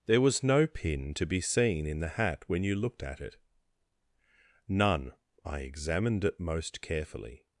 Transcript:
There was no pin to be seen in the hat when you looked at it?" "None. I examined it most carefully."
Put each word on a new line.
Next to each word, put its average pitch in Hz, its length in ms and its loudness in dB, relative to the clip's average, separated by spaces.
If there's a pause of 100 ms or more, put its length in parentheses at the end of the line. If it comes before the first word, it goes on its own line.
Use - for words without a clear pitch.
There 117 140 6
was 131 220 4
no 135 220 4
pin 73 480 -4
to 82 140 -2
be 90 140 0
seen 95 440 0
in 76 140 -4
the 80 160 -4
hat 101 320 -2
when 87 160 0
you 98 120 0
looked 110 280 -4
at 69 180 -8
it?" - 160 -12 (1300)
"None. 95 460 2 (320)
I 73 140 -4
examined 80 680 -2
it - 140 -2
most 82 420 -4
carefully." 64 640 -8 (140)